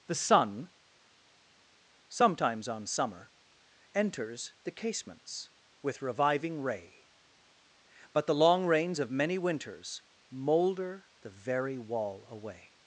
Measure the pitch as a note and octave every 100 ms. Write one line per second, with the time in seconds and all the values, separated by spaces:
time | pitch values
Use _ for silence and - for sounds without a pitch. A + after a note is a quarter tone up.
0 | - E3+ - G3+ A2+ G2+ F3 _ _ _
1 | _ _ _ _ _ _ _ _ _ _
2 | _ - A#3+ D#3+ C#3 A2+ A#2 A2 G2+ -
3 | B2+ F2+ - _ _ _ _ _ - G3
4 | G#3 - A2 A#2+ - - - - A3+ -
5 | - E2+ - - - _ _ _ C#3+ -
6 | C3+ A2+ C#3+ D3 E3 D#3+ C3+ G2+ F2 -
7 | _ _ _ _ _ _ _ _ _ -
8 | - D3+ D3 D3 E3 F3+ F3+ D#3 F3 D#3
9 | A#2+ C3 D#3 F#3 F3+ D3+ - E2+ - -
10 | _ _ _ C3 C#3 D#3+ F#3 F#3+ F#3 F#3+
11 | - _ A2+ G2 G#2 B2+ C3+ C3 A2 A#2
12 | G#2 G2 - A2+ G#2+ F2+ - _